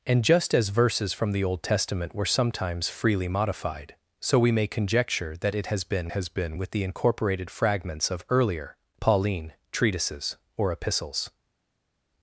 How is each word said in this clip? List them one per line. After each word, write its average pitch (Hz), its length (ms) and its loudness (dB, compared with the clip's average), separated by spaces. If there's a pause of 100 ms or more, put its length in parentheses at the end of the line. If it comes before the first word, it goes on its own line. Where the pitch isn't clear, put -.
And 123 180 4
just 160 320 4
as 110 140 4
verses 110 440 2
from 104 180 -2
the 98 120 0
Old 92 180 -2
Testament 92 540 -2
were 101 100 -2
sometimes 92 640 -2
freely 98 380 0
modified, 90 680 -4 (240)
so - 200 4
we 120 120 6
may 110 140 2
conjecture 101 760 0
that 104 140 0
it 104 120 -2
has 101 160 -2
been 87 280 -2
has 95 160 -4
been 82 300 -4
with 92 140 -6
the 101 140 0
incorporated 95 680 -2
fragments 90 600 -2
of 90 180 -6
earlier'' 98 480 0 (240)
Pauline'' 98 520 2 (200)
treatises 90 640 -2 (180)
or 98 160 0
epistles. - 600 -4 (920)